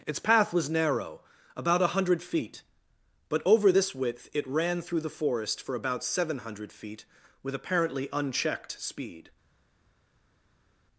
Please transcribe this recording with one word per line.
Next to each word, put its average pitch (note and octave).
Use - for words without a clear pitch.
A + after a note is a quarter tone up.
Its D3+
path G#3+
was E3+
narrow, C3
about E3+
a F3+
hundred F3+
feet. -
But D3+
over G3+
this F#3
width B2
it C#3+
ran E3
through E3
the D3+
forest A#2+
for C3
about B2
seven D#3
hundred G#2+
feet G#2+
with C3+
apparently C#3+
unchecked C#3+
speed. F#2